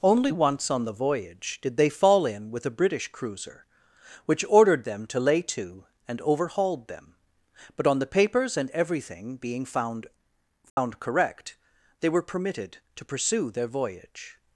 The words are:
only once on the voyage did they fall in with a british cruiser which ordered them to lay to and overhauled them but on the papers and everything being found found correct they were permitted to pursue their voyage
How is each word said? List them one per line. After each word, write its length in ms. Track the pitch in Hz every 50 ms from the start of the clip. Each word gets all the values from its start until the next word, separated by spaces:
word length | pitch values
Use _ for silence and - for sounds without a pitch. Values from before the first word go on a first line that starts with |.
| -
only 280 | 190 214 240 254 277
once 400 | 247 180 156 143 139 139 - -
on 140 | 143 123 117
the 80 | 113 104
voyage 640 | 101 131 143 147 123 92 85 87 _ - - - -
did 160 | - 135 117
they 120 | 117 151 151
fall 360 | - - - 196 202 196 165
in 240 | 123 104 104 107 110
with 160 | 113 120 -
a 60 | 135
british 360 | 117 113 175 190 170 127 - -
cruiser 560 | - - 135 113 101 - - - - - _ _ _ _ _ _ _ _ _ - - - _
which 200 | - 156 156 -
ordered 380 | 196 208 214 220 196 170 131 107
them 220 | 120 104 101 110
to 120 | - - 127
lay 240 | 127 139 151 170 175
to 420 | - - 127 101 87 90 95 - _ _ _ _
and 120 | - 120 120
overhauled 680 | - 151 151 147 175 165 - - 196 190 175 131 113
them 260 | - 87 76 - _ _ _ _ _ _ _ _ _ _ - - - _
but 80 | - 139
on 140 | 147 139 135
the 80 | 131
papers 500 | - - 190 202 208 - 247 262 247 -
and 140 | 156 135 131
everything 640 | - 160 170 160 175 147 - - - 85 101 120 131
being 260 | 127 - 120 120 127 131
found 440 | - - 135 117 117 117 113 110 - _ _ _ _ _ _ _ _ _ _ _
found 340 | _ _ 135 127 120 104 _
correct 560 | - 127 120 175 175 - - - _ - - _ _ _ _ _ _ _ _ _
they 100 | - 165
were 140 | 156 175 170
permitted 560 | - - 180 185 196 185 - 98 92 - - _ _ _
to 100 | - -
pursue 460 | - 139 131 - - 226 233 165 117
their 160 | 98 120 120
voyage 720 | 117 120 139 131 107 92 87 - _ _ - - - - _ _ _ _